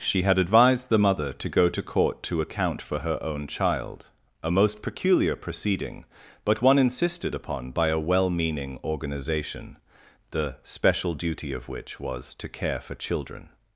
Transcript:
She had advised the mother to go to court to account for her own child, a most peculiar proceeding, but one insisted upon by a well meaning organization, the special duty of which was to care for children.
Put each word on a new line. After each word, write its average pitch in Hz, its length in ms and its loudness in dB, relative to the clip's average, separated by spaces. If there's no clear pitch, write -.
She 92 200 0
had 95 160 4
advised 120 500 4
the 110 80 6
mother 90 360 2
to - 160 -6
go 87 200 6
to 90 140 -2
court - 400 0
to 82 180 -2
account 85 400 -2
for 76 200 -4
her 80 200 -2
own 73 240 -4
child, 65 640 -4
a 82 80 -2
most 101 320 4
peculiar 120 540 2
proceeding, 73 720 -4
but 107 200 2
one 135 160 6
insisted 131 560 0
upon 67 340 -6
by 80 200 0
a 80 100 2
well 92 320 2
meaning 78 520 -2
organization, 71 920 -4
the 76 320 -2
special - 500 0
duty 76 400 -4
of 65 160 -8
which 64 300 -10
was 64 340 -6
to - 160 -8
care 73 300 -4
for - 160 -12
children. 64 540 -6